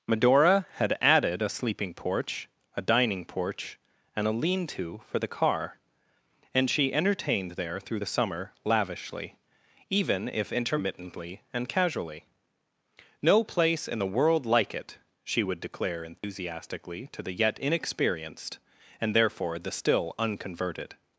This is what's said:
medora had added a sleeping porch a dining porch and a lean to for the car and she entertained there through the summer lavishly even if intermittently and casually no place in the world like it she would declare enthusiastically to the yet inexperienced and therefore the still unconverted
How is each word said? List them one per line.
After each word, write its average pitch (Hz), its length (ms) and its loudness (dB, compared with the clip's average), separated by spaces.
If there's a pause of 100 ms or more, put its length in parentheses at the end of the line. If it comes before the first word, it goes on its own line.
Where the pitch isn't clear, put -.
medora 139 580 6 (100)
had 107 240 2
added 110 420 4
a 104 80 2
sleeping 104 440 -2
porch - 560 -2 (260)
a - 60 -2
dining 110 440 2
porch - 540 -4 (360)
and 104 120 2
a 110 40 4
lean 170 360 0
to 87 380 -6
for - 140 -2
the 110 80 -2
car 87 500 0 (760)
and 131 180 2
she 139 200 0
entertained 139 600 0
there 90 280 -4
through 107 200 -4
the 101 100 -2
summer 95 460 -2 (120)
lavishly 92 720 -2 (540)
even 123 380 0
if - 240 -2
intermittently 95 880 -4 (100)
and 123 160 -4
casually 98 560 -2 (960)
no 196 220 6
place 165 460 0
in 113 120 -2
the 98 160 0
world 156 300 4
like 113 300 4
it - 240 -10 (260)
she - 180 0
would 92 200 0
declare 85 440 -4
enthusiastically 87 1040 -8
to - 140 -12
the 92 100 -6
yet 107 280 0
inexperienced 117 1000 -2 (420)
and 110 140 0
therefore 95 440 2
the 92 140 -6
still 98 460 0
unconverted 92 760 -4 (220)